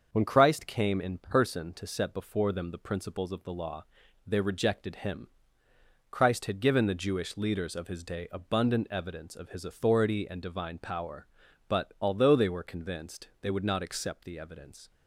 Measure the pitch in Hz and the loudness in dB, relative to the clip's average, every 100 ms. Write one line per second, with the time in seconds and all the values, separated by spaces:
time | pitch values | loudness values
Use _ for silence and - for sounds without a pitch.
0 | _ 110 110 135 143 156 - - 104 98 | _ 0 4 8 8 6 -6 -2 0 0
1 | 90 92 - 131 117 87 82 - 101 - | -2 -6 2 2 2 -2 -8 -10 -8 -4
2 | 92 98 - 104 104 92 87 85 - 98 | -2 -4 -6 0 0 0 -6 -8 -4 -4
3 | 98 90 90 92 - 87 82 76 - _ | -4 -6 -4 -6 -6 -6 -6 -8 -14 _
4 | - _ - 104 98 92 110 - 95 - | -20 _ -2 0 0 2 0 0 -10 -6
5 | 104 82 - _ _ _ _ _ _ _ | -6 -6 -12 _ _ _ _ _ _ _
6 | _ - 127 120 - 98 131 135 107 90 | _ 2 4 4 -4 2 4 6 4 2
7 | 98 92 85 - 107 98 85 85 85 90 | 0 -2 -2 -2 0 0 -2 -6 -6 -8
8 | 82 87 87 95 - 110 120 120 104 98 | -6 -8 -6 -10 0 2 4 2 0 -4
9 | 87 82 82 - 87 92 87 - 110 113 | -6 -10 -14 -14 -12 -8 -10 0 4 6
10 | 107 107 95 92 90 92 85 85 - 87 | 4 0 -4 -8 -8 -6 -8 -8 -6 -6
11 | 85 71 - _ - _ _ 98 - - | -6 -10 -18 _ -20 _ _ -2 -2 -2
12 | 101 98 131 143 101 90 - 87 82 85 | -2 4 6 6 6 0 -8 -8 -6 -8
13 | 82 - - _ 101 98 101 95 87 - | -8 -16 -20 _ -4 -2 0 -2 -4 -6
14 | 98 82 - 82 80 80 73 82 - _ | -6 -8 -12 -12 -12 -14 -18 -20 -20 _